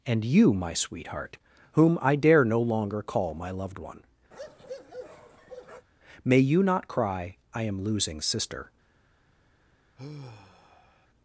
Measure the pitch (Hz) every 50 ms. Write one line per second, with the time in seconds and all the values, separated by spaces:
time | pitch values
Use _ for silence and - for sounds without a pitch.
0 | _ - 117 113 107 117 139 202 233 165 104 92 90 82 80 - - - - -
1 | - - - 76 67 - - - _ _ _ _ - _ _ 151 160 165 170 -
2 | 123 135 147 143 135 156 160 156 127 110 110 117 120 117 113 110 107 101 104 104
3 | 104 - - 117 95 82 76 80 90 90 92 95 95 98 95 90 78 65 - -
4 | _ _ _ _ _ _ - - 587 605 - _ - - 508 508 - - - 508
5 | 427 - - - - - - - _ - 508 494 - - - - _ _ _ _
6 | _ - - - _ 127 127 131 135 135 151 180 196 190 185 185 - - - 131
7 | 113 101 95 92 87 90 92 _ _ _ - 120 113 110 98 95 95 107 110 101
8 | - 92 80 76 - - - 110 - - - 65 - - _ _ _ _ _ _
9 | _ _ _ _ _ _ _ _ _ _ _ _ _ _ _ _ _ _ _ -
10 | 131 147 151 147 135 123 113 104 98 98 _ _ _ _ _ - _ _ _ _
11 | _ _ _ _